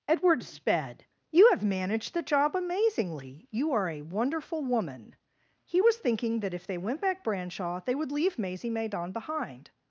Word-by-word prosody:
Edward 330 +2 +4
sped: - - -2 0.3
"You 380 +9 +10
have - - +1
managed 200 +2 -1
the 340 - 0
job 295 0 +2
amazingly. 265 - -1
You 275 +8 -1
are 205 -8 +1
a 155 -3 -7
wonderful 270 - -2
woman." 180 - -3 0.5
He 360 - +2
was 460 +2 +5
thinking 230 - 0
that 195 -3 -3
if 180 0 -8
they 190 - -3
went 225 - -4
back 380 -1 0
Branshaw 180 -3 -3
they 250 +7 -1
would 295 -1 -3
leave 310 +5 0
Maisie 190 +1 -4
Maidan 215 -6 -3
behind. 230 - -6
230 Hz, 170 wpm, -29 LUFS, -, 0.5 s, You